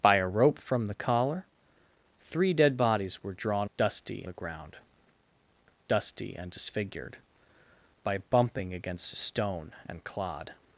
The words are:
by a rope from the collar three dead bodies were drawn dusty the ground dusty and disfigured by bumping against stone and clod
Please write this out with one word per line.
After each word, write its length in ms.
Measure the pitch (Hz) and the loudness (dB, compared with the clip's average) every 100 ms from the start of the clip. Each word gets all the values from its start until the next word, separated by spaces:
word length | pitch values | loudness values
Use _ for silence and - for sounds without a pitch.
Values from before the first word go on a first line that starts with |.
by 140 | 101 | 8
a 120 | 101 92 | 6 4
rope 320 | 101 135 - | 4 4 4
from 280 | - 123 104 | -2 -2 -2
the 80 | |
collar 500 | 107 - 120 131 175 - _ _ _ _ _ _ _ - | -4 0 0 0 -4 -10 _ _ _ _ _ _ _ -10
three 240 | 156 190 | 0 0
dead 220 | 160 147 | 6 4
bodies 440 | 127 120 107 95 - | 6 4 4 0 -6
were 100 | 101 | -10
drawn 360 | 92 107 101 104 | -6 -2 0 -2
dusty 480 | - 107 - - 98 | 0 0 0 -8 -10
the 80 | 92 | -10
ground 440 | 87 87 80 76 - _ _ _ _ _ _ _ _ _ _ - | -10 -10 -10 -14 -18 _ _ _ _ _ _ _ _ _ _ -2
dusty 480 | 107 - - 104 87 | 0 0 -8 -10 -8
and 120 | 90 | -10
disfigured 680 | - - - 101 78 64 - _ _ _ _ _ _ _ _ | -6 -4 -4 -4 -8 -12 -16 _ _ _ _ _ _ _ _
by 140 | 104 98 - | -4 -4 2
bumping 420 | 123 123 - 92 | 4 4 0 -8
against 500 | 90 92 87 - - | -6 -8 -8 -8 -10
stone 500 | - - 104 90 76 - - | -6 -2 -2 -4 -10 -16 -14
and 140 | 85 | -14
clod 500 | - - 92 76 80 - _ | -10 -6 -6 -6 -12 -18 _